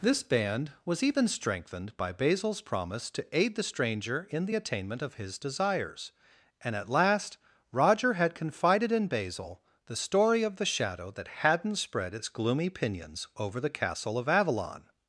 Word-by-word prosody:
This 260 +6 +3
band 115 +5 0
was 175 +7 -1
even 275 -3 +4
strengthened 100 - -4
by 90 -1 -3
Basil's 190 - +1
promise 95 - -5
to - - -6
aid 210 +6 +3
the 220 - -1
stranger 120 - -2
in 160 +5 -2
the 220 - -1
attainment 120 - -3
of 145 - -6
his 95 -3 -8
desires, 185 +8 -2 0.5
and 120 - -3
at 100 0 -5
last 195 - +3 0.3
Roger 225 +4 +5
had 170 -3 +2
confided 180 +8 +2
in 220 -4 +2
Basil 95 - -5 0.2
the 115 - -9
story 220 - +4
of 215 -3 -1
the 205 - -2
shadow 95 - -1
that 100 - -11
hadn't 170 +7 +2
spread 110 - -2
its 110 -1 -5
gloomy 125 +10 0
pinions 90 - -5
over 105 +4 -5
the 150 - 0
castle 125 -5 -3
of 125 - -3
Avalon. 120 - +1
150 Hz, 165 wpm, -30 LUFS, -, 0.5 s, Roger